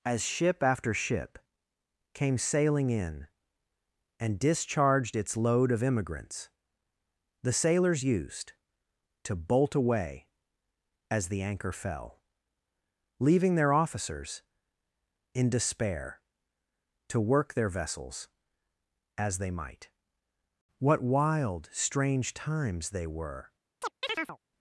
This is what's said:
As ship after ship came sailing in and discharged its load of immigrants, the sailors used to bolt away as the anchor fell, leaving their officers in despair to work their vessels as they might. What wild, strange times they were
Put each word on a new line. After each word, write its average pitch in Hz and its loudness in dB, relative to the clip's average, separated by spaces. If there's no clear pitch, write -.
As 120 0
ship - 0
after 127 2
ship - -4
came 135 0
sailing 147 2
in 80 -2
and 110 -2
discharged 135 2
its 107 -4
load 120 4
of 110 0
immigrants, 95 -4
the 123 0
sailors 170 2
used 101 0
to 110 -4
bolt 123 2
away 110 0
as 101 -2
the 98 -2
anchor 95 -4
fell, 71 -8
leaving 175 4
their 147 4
officers 113 -2
in 127 2
despair 101 -2
to 120 -2
work 123 2
their 113 0
vessels 78 -8
as 104 -2
they 95 -4
might. 76 -10
What 143 2
wild, 131 0
strange 135 0
times 135 -4
they 87 -4
were 78 -8